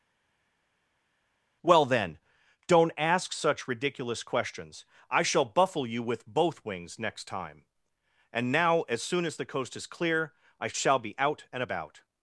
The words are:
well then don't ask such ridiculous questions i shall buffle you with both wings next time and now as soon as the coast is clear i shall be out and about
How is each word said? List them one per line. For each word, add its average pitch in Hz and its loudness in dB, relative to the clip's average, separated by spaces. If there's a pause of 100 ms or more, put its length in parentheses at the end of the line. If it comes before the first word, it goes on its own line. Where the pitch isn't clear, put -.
(1600)
well 160 8
then 107 0 (480)
don't 165 6
ask 170 0
such - -2
ridiculous 123 -4
questions 92 -4 (260)
i 139 4
shall 165 2
buffle 151 0
you 117 -4
with 117 -4
both 156 0
wings 90 -8
next 110 -6
time 85 -12 (680)
and 123 -2
now 165 2
as 117 -4
soon 180 -2
as 156 -6
the 135 -8
coast 131 -8
is - -12
clear 160 -4 (260)
i 113 -4
shall 135 2
be 110 -6
out 143 0
and 127 -4
about 90 -6 (200)